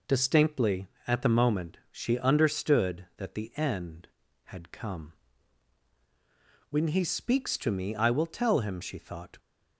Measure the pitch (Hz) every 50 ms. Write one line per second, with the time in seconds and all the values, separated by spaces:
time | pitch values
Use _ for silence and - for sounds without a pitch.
0 | _ - 135 127 - - - 156 151 151 - - 120 107 95 92 95 - _ _
1 | _ - 120 123 - 127 113 117 123 123 107 95 87 85 - - _ _ _ -
2 | - - 117 123 - 131 143 151 156 147 - - - - 147 123 95 92 90 87
3 | 90 _ _ - 101 90 _ 107 110 - _ - 156 143 110 92 87 85 80 82
4 | - _ _ _ _ _ _ _ _ - - 90 85 - - - - 107 95 82
5 | 78 76 - _ _ _ _ _ _ _ _ _ _ _ _ _ _ _ _ _
6 | _ _ _ _ _ _ _ _ _ _ _ _ _ _ 143 151 165 156 151 190
7 | 180 - - - - - 247 269 262 - - - - 120 101 92 92 98 107 107
8 | 110 117 120 139 165 - - - 240 240 196 139 104 107 92 90 - - - 82
9 | _ - - 85 87 - - - _ _ _ _ _ _ _